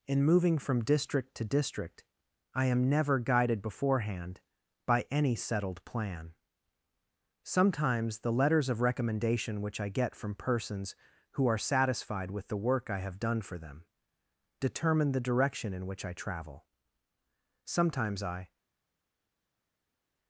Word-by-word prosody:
In 140 0 +3
moving 170 +2 +6
from 130 -4 0
district 140 -1 +1
to 115 - -4
district, 110 - -2 0.5
I 130 - +2
am 125 0 +3
never 145 -2 +3
guided 120 -3 +3
beforehand 105 -6 -2 0.4
by 120 0 +3
any 140 -4 +2
settled 100 -5 -3
plan. 90 -8 -6 1.1
Sometimes 130 - +2
the 115 0 -1
letters 145 +3 +4
of 120 -3 -1
recommendation 115 -3 0
which 105 0 -5
I 100 -1 -3
get 120 +3 -1
from 105 -1 -6
persons 105 -5 -3 0.4
who 135 - +2
are 115 -2 +3
satisfied 110 -7 0
with 100 -1 -7
the 105 - -3
work 125 +4 0
I 100 -2 -2
have 95 0 -7
done 115 0 0
for 95 -3 -9
them 80 0 -15 0.7
determine 155 +2 +2
the 130 -1 0
direction 125 -3 +1
in 95 0 -7
which 95 0 -7
I 90 -2 -6
travel. 85 -6 -8 1.0
Sometimes 130 - 0
I 90 +1 -6
115 Hz, 135 wpm, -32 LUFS, 100-135 Hz, 1.1 s, moving